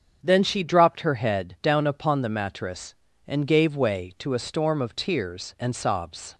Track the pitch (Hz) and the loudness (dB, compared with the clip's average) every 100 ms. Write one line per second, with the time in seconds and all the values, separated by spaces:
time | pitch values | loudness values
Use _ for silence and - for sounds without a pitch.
0 | _ _ 165 190 196 202 160 175 170 - | _ _ 2 4 4 -2 2 6 6 4
1 | 165 127 117 101 90 95 156 151 151 143 | -2 0 0 -2 -4 -4 0 2 0 -2
2 | 156 143 117 107 98 - 95 90 - _ | 0 0 0 -2 -4 -6 -8 -8 -14 _
3 | _ _ - 143 143 156 160 143 120 95 | _ _ -6 -4 2 4 4 0 0 0
4 | 90 - 147 123 - 160 156 156 120 - | -8 -10 -4 -4 -4 -4 -2 -2 -4 -6
5 | - 160 92 90 - - 123 120 127 95 | -4 -2 -4 -8 -16 -8 -6 -4 -2 -2
6 | 85 - - | -4 -14 -18